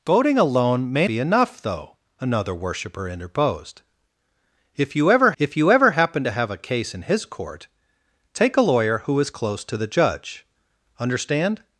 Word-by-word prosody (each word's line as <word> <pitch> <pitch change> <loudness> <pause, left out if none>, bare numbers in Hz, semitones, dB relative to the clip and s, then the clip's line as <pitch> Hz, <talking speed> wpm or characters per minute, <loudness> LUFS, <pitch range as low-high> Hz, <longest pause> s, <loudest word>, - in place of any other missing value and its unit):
"Voting 280 +1 +3
alone 125 - +2
may 145 +5 +2
be 110 - -2
enough, 240 - +1
though," - - -8 0.2
another 115 -7 -2
worshiper 90 +2 -8
interposed. 90 0 -4 0.9
"If 140 - -3
you 150 +5 +3
ever 255 0 +6
if 145 -1 -2
you 155 +6 +3
ever 260 -1 +7
happen 165 -4 +1
to 120 - -2
have 120 -2 -3
a 100 - -8
case 120 -5 -5
in 90 - -12
his 210 +6 -1
court, - - -13 0.7
take 260 - +1
a 265 - +7
lawyer 115 - +2
who 140 +4 -2
is 145 - 0
close 105 -5 -6
to 110 - -7
the 110 0 -4
judge. - - -1 0.5
Understand?" 150 - -2
130 Hz, 170 wpm, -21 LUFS, -, 0.9 s, ever